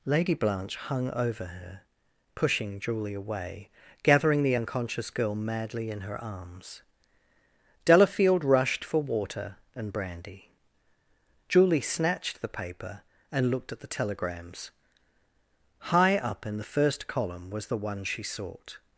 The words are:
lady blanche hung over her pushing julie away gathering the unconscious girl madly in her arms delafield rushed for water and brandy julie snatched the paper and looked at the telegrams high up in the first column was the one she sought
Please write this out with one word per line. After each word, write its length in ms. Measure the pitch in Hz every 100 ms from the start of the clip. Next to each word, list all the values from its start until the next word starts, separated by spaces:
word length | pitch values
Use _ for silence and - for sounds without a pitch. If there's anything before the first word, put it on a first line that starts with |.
lady 280 | - 151 180
blanche 440 | 160 107 95 95 -
hung 340 | - 131 127
over 340 | 120 120 110
her 360 | 87 90 90 98 _ _ _ _ _
pushing 460 | - 147 - 107 101
julie 340 | - 113 104
away 560 | 101 98 104 90 90 101 _ - -
gathering 400 | - 143 156 147
the 140 | 139
unconscious 580 | 123 113 127 120 - -
girl 240 | - 110
madly 560 | 107 110 113 110 117 113
in 100 | 104
her 160 | 98 104
arms 680 | 117 95 87 92 - - _ _ _ _ _ _ _ _ _ _
delafield 640 | - 170 196 - 190 180
rushed 400 | 143 131 131 -
for 180 | - 160
water 540 | 139 113 98 110 98 95 _
and 160 | 127 107
brandy 600 | 101 92 85 87 92 _ _ _ _ _ _ _ _ _ _ _
julie 320 | 180 185 156
snatched 600 | - - 160 185 - -
the 80 | 110
paper 520 | - 90 90 92 98 _ _ _
and 220 | 139 127
looked 220 | 127 -
at 80 | 117
the 80 | -
telegrams 840 | - 107 98 90 87 85 90 - _ _ _ _ _ _ _ _ _ _ _
high 380 | - 175 185 196
up 300 | 120 101 107
in 120 | 107
the 40 |
first 460 | 110 - 147 - -
column 420 | - 98 87 90
was 160 | 104 -
the 100 | 113
one 280 | 104 101
she 180 | 95 -
sought 560 | 101 - 92 - - - _